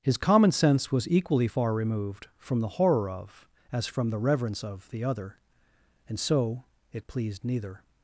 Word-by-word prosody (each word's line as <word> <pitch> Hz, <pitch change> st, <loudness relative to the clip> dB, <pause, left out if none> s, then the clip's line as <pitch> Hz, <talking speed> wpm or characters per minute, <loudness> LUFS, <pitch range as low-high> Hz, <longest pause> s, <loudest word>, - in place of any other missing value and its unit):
His 130 Hz, -3 st, +2 dB
common 210 Hz, -, +7 dB
sense 145 Hz, -5 st, +3 dB
was 130 Hz, +1 st, 0 dB
equally 165 Hz, -8 st, +2 dB
far 115 Hz, 0 st, -1 dB
removed 105 Hz, -2 st, -4 dB
from 120 Hz, -4 st, -2 dB
the 110 Hz, -3 st, -5 dB
horror 155 Hz, -, +4 dB
of 95 Hz, -1 st, -13 dB, 0.2 s
as 120 Hz, -2 st, -2 dB
from 120 Hz, -4 st, -2 dB
the 110 Hz, -, -4 dB
reverence 120 Hz, -6 st, 0 dB
of 100 Hz, -2 st, -11 dB
the 115 Hz, 0 st, -7 dB
other, 105 Hz, -7 st, -5 dB, 0.7 s
and 110 Hz, -, -7 dB
so 125 Hz, -2 st, 0 dB, 0.3 s
it 115 Hz, -, -10 dB
pleased 110 Hz, -6 st, -6 dB
neither. 110 Hz, -6 st, -5 dB
115 Hz, 170 wpm, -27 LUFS, 105-135 Hz, 0.7 s, common